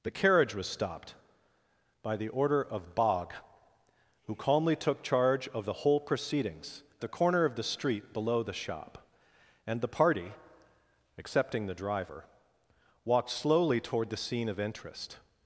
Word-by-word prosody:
The - - -5
carriage 190 - +5
was 95 -3 -4
stopped, - - -6 0.9
by 110 - -2
the 110 +1 -5
order 140 +3 +2
of 95 -9 -8
Bog 110 -6 +2 0.9
(who 110 - -6
calmly 155 +6 +3
took 150 -1 -1
charge 130 0 +2
of 110 -4 -6
the 105 -3 -5
whole 145 0 +5
proceedings), 145 - -4 0.2
the - - -6
corner 175 0 +3
of 145 -6 +1
the 115 - -4
street 115 -4 -2
below 115 +1 0
the 100 - -7
shop; - - -9 0.6
and 115 +1 -4
the - - 0
party - - +2 0.8
(excepting 110 -3 -1
the 95 - -6
driver) 95 0 -5 0.8
walked 125 +1 +2
slowly 150 +1 +3
toward 115 -1 -3
the 110 - -5
scene 115 +1 -3
of 105 -1 -4
interest. 105 +1 -7
115 Hz, 150 wpm, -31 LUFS, 105-145 Hz, 0.9 s, carriage